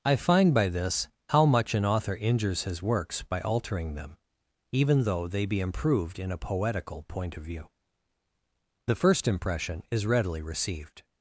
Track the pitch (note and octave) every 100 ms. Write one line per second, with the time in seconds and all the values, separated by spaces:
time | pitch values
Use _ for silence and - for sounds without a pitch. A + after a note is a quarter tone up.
0 | C#3 C#3 - F3+ F#3+ B2 G2 F2 F#2 -
1 | - _ - D3 D#3 B2 A2+ G#2+ G2+ G#2+
2 | G#2 F2+ A2 A#2+ G#2 F2+ F#2+ F2+ G2 A2+
3 | D#2+ - - F2+ - A#2 - F#2+ E2 D2
4 | - - _ _ _ _ _ B2+ C#3 C#3+
5 | A2 F2 F2 G2 G2+ G2+ F#2 - D#3 B2
6 | E2+ F#2 F#2 F2+ - F#2+ G#2+ F#2 - F2
7 | - F#2+ F2+ D#2+ D#2+ E2+ D2+ _ _ _
8 | _ _ _ _ _ _ _ _ - A2+
9 | F3+ F#3 B2+ F#2 F#2+ E2 - E2 - A#2
10 | G#2 A#2+ F#2+ D#2+ D#2 D#2+ - D#2+ D2 -
11 | _ _